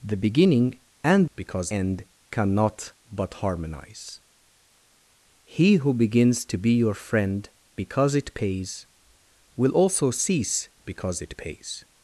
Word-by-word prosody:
The 105 0 -4
beginning 125 - +4 0.3
and 185 +3 +5
because 95 -2 -6
end 95 -2 -3 0.3
cannot 105 -1 -1 0.2
but - - -6
harmonize. 80 -6 -8 1.2
He 190 +6 +4
who 140 -6 +2
begins 120 +1 +3
to - - -5
be 115 - +1
your 115 -3 +3
friend 100 -2 -2 0.3
because 135 +9 0
it 145 - -2
pays 95 -2 -6 0.7
will 130 +3 +2
also 180 -5 +3
cease 130 - 0 0.2
because 90 -2 -6
it - - -13
pays. - - -11
115 Hz, 120 wpm, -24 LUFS, 95-135 Hz, 1.2 s, and